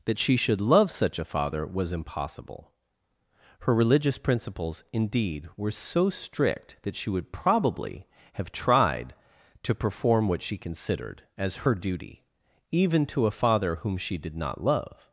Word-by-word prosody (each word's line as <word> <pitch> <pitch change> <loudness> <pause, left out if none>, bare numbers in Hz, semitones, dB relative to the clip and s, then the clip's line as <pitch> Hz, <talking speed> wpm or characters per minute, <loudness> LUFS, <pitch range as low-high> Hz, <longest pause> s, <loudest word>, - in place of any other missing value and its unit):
That 115 -1 -1
she 135 - +5
should 110 -4 +2
love 190 - +7
such - - 0
a - - -4
father 75 +1 -2
was 95 -1 -3
impossible. 80 -4 -8 0.9
Her 125 - +2
religious 135 +4 +4
principles, 90 - -2
indeed, 105 -8 -1
were 105 +1 -3
so 170 - +1
strict 185 - -2
that - - -6
she - - -3
would 90 -3 -4
probably - - 0 0.3
have - - -7
tried 65 -1 +3 0.5
to - - 0
perform 115 -2 +2
what 85 -3 0
she 105 - -3
considered 85 -3 -5
as 95 +7 -3
her 130 -4 +5
duty, 90 -1 -7 0.5
even 165 -3 +4
to 135 -7 +1
a 105 - 0
father 105 -8 +2
whom 95 +1 -4
she 95 0 -3
did 80 0 -9
not 80 - -5
love. - - -1
105 Hz, 155 wpm, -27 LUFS, 85-120 Hz, 0.9 s, love